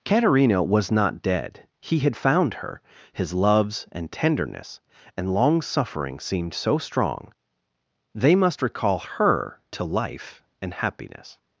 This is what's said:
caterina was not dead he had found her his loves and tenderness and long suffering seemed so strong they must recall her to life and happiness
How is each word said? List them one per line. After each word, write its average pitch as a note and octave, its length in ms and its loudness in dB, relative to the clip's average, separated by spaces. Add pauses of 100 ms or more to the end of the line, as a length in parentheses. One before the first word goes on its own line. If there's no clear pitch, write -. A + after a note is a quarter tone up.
caterina C#3 580 4
was G2+ 280 2
not G#2+ 300 2
dead - 460 -4 (120)
he E3 200 -2
had C3 160 0
found C#3+ 400 2
her - 260 -12 (320)
his E2+ 200 -4
loves G#2 580 2
and E2 200 -8
tenderness D2 680 -4 (380)
and F#2 160 -2
long C#3+ 280 2
suffering D2 580 -4
seemed E2+ 340 -4
so A#2 240 -2
strong F2+ 540 -4 (840)
they B2+ 220 4
must F#3+ 260 0
recall G#2+ 380 0
her A2 600 -2 (120)
to - 120 -6
life E2 600 -6 (180)
and F#2 120 -8
happiness - 640 -8 (240)